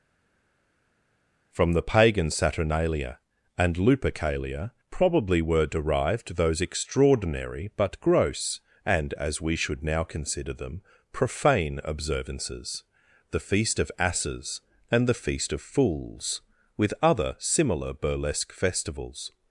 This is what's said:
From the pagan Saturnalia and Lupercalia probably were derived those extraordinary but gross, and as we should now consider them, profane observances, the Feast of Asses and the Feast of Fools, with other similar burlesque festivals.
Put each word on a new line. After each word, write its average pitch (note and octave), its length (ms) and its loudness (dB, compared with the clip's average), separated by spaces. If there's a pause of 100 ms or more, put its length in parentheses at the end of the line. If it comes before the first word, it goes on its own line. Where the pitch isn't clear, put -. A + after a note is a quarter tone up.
(1500)
From E2+ 220 4
the E2 80 4
pagan G#2+ 480 4
Saturnalia D#2 880 -2 (380)
and F2 180 2
Lupercalia D#2 960 2 (180)
probably A#2 520 2
were D#2+ 240 4
derived D#2 720 -2
those E2 240 2
extraordinary F2 1120 0
but G2 240 -2
gross, C3 600 0 (240)
and D#2 280 0
as D2+ 280 -4
we D#2+ 160 0
should D2 260 -4
now D#2 200 0
consider C#2+ 500 -6
them, C2 280 -10 (300)
profane F#2+ 720 2
observances, C#2 1000 -6 (480)
the E2 80 -2
Feast G#2+ 400 0
of D#2+ 180 -2
Asses D#2 640 -4 (280)
and A#2+ 200 4
the A#2 40 2
Feast - 380 -4
of D2 80 -2
Fools, C#2+ 800 -2 (380)
with G#2 240 2
other G#2+ 360 2
similar D#2 540 0
burlesque C#2+ 640 -2
festivals. C#2+ 760 -4 (200)